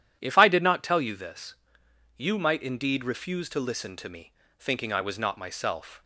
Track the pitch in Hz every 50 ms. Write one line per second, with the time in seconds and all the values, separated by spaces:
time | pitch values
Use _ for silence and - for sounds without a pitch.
0 | _ _ _ _ - 127 - 185 208 208 175 180 170 185 180 - - - 175 170
1 | 135 110 104 95 92 85 82 - - - - _ _ _ _ _ _ _ _ _
2 | _ _ _ - 120 180 214 208 170 151 160 151 - 131 127 117 139 139 135 131
3 | 123 127 120 - - 180 180 180 170 - - 147 127 123 113 - - 98 95 -
4 | - 95 87 85 82 - _ _ _ _ _ _ - - 131 117 120 110 104 95
5 | 95 101 95 104 110 101 98 104 92 90 - - - 110 85 80 - - - -
6 | _